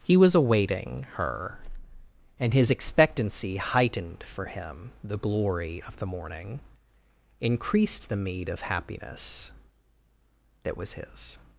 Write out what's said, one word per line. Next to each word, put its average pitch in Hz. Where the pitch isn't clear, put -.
He 180
was 185
awaiting 113
her, 73
and 117
his 127
expectancy 107
heightened 95
for -
him 82
the 104
glory 92
of -
the -
morning, 90
increased 123
the 107
meed 92
of 87
happiness -
that -
was -
his. -